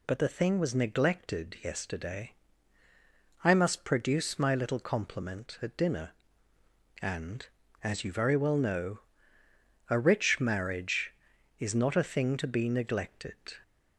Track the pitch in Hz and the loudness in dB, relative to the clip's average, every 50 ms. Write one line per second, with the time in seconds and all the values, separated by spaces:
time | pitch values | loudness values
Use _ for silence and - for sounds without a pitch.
0 | _ - 131 - 151 131 - - 175 180 196 196 170 131 117 127 123 110 - 131 | _ -2 0 0 0 -2 2 2 2 2 4 2 0 2 2 2 2 2 2 4
1 | 131 165 180 180 - - 101 85 82 87 - - - 87 87 - - - - - | 4 4 2 0 -6 -6 -4 -4 -4 -8 -12 -8 -8 -6 -6 -6 -6 -6 -8 -6
2 | - 87 92 98 117 - - _ _ _ _ _ _ _ _ _ _ _ _ _ | -6 -6 -6 -8 -10 -12 -16 _ _ _ _ _ _ _ _ _ _ _ _ _
3 | _ _ _ _ _ _ _ _ - 170 185 185 180 170 - - _ - 143 123 | _ _ _ _ _ _ _ _ 4 6 6 6 6 4 2 -4 _ 0 0 0
4 | - 131 135 160 - - - - 143 135 135 127 127 - 135 120 - - - 117 | 2 2 0 0 0 -4 -2 0 2 2 2 0 0 -2 -2 -4 -2 -2 -2 -2
5 | 98 - - 104 90 90 92 98 117 - - - - 117 _ - 165 175 135 80 | -2 -4 -8 -8 -6 -6 -8 -10 -12 -16 -10 -8 -8 -8 _ -2 0 0 0 -2
6 | 80 - _ _ _ _ _ _ _ _ _ _ _ _ _ _ _ _ _ - | -6 -10 _ _ _ _ _ _ _ _ _ _ _ _ _ _ _ _ _ -6
7 | - 98 90 82 80 85 104 131 - - _ _ _ _ _ _ - 110 101 - | -4 -4 -4 -4 -6 -8 -10 -10 -12 -18 _ _ _ _ _ _ -6 -4 -4 -4
8 | - 95 87 110 113 127 147 139 143 147 147 147 135 107 95 87 87 95 104 - | -4 -4 -2 0 2 2 2 2 2 2 2 2 2 0 0 -2 -2 -4 -8 -10
9 | _ _ _ _ _ _ _ - _ _ _ _ _ _ _ _ _ - 120 120 | _ _ _ _ _ _ _ -20 _ _ _ _ _ _ _ _ _ 0 0 4
10 | 120 160 208 202 - - - - 135 117 107 98 92 92 92 90 92 92 - - | 6 4 4 4 2 0 0 2 2 0 2 0 0 -2 -4 -4 -4 -4 -4 -4
11 | - - _ _ _ _ _ _ _ _ _ _ 120 104 104 120 120 127 - 180 | -4 -6 _ _ _ _ _ _ _ _ _ _ -6 -2 0 2 2 4 2 2
12 | 156 - - 143 127 127 139 135 - 135 120 117 117 120 120 123 117 - 120 101 | 0 2 0 0 0 0 0 -2 -2 -2 0 0 0 2 0 0 0 0 -2 -2
13 | 95 - _ _ - - - _ _ - - - - _ _ _ _ _ _ | -2 -6 _ _ -14 -14 -14 _ _ -18 -18 -18 -20 _ _ _ _ _ _